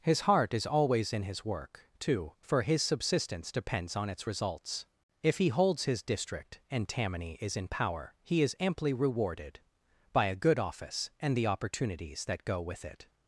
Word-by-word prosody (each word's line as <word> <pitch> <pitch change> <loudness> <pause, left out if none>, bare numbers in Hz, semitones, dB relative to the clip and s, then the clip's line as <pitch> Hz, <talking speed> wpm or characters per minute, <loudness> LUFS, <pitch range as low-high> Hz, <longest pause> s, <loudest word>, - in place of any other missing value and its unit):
His 160 -1 +4
heart 205 -9 +5
is 110 - 0
always 130 -9 +3
in 105 -3 -1
his 100 +1 -6
work, 90 -11 -7
too, - - 0
for - - +2
his 160 0 +3
subsistence - - +1
depends 85 0 -3
on 100 0 -2
its 95 - -8
results. - - -3 0.4
If 155 +2 +4
he 185 -3 +5
holds 185 -3 +4
his 125 -8 0
district - - -5
and 115 -7 -1
Tammany 85 -9 -3
is 105 -1 -3
in 95 -3 -4
power, 95 - -3
he 170 -2 +2
is 140 -4 +3
amply 165 -6 +1
rewarded 120 - -1 0.5
by 100 - +5
a 95 -1 -2
good 160 +10 +5
office 95 -9 -3
and 140 -5 +1
the 115 -2 +3
opportunities 100 -2 -3
that - - -4
go 90 - -1
with 90 +1 -8
it. - - -13
115 Hz, 180 wpm, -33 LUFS, 95-150 Hz, 0.5 s, heart